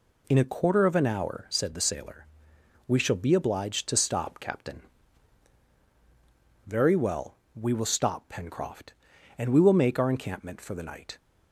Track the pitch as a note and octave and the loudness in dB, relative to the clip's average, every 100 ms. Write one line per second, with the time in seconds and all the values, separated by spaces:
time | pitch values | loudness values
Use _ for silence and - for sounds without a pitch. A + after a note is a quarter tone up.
0 | _ _ _ C3+ B2+ - E3+ G3+ F#3+ E3+ | _ _ _ 2 2 0 0 4 2 2
1 | C3 G#2 E2+ - - - F#2+ D#2+ - D2 | 0 0 -4 -8 -8 -6 -4 -4 -4 -4
2 | - - - - - _ _ _ - B2 | -12 -20 -20 -20 -20 _ _ _ 0 0
3 | - G2 A#2+ F#3 B2 F#2+ G2+ - - A#2 | 2 0 2 2 2 -2 -4 -6 -2 -2
4 | - G2 D#2+ - - E2 - C2+ - _ | 0 -2 -4 -8 -10 -10 -12 -16 -20 _
5 | _ _ _ _ _ _ _ _ _ _ | _ _ _ _ _ _ _ _ _ _
6 | _ _ _ _ _ _ G#2 A2 C#3+ F#3 | _ _ _ _ _ _ -6 2 4 4
7 | A2 D2+ - _ _ - A#2 A#2 A2 - | 0 -2 -8 _ _ -6 -2 -2 -2 0
8 | A2+ - _ - E2+ - - - - _ | 0 -2 _ -12 -10 -8 -10 -10 -20 _
9 | _ _ - - A#2+ C3+ F#3+ F#3+ B2+ B2 | _ _ -20 -6 4 6 8 6 4 2
10 | C3 C3 - F#2 F2+ F2 - F2+ D#2+ D2 | 0 0 -4 -8 -10 -14 -10 -10 -10 -14
11 | - - _ _ _ | -18 -20 _ _ _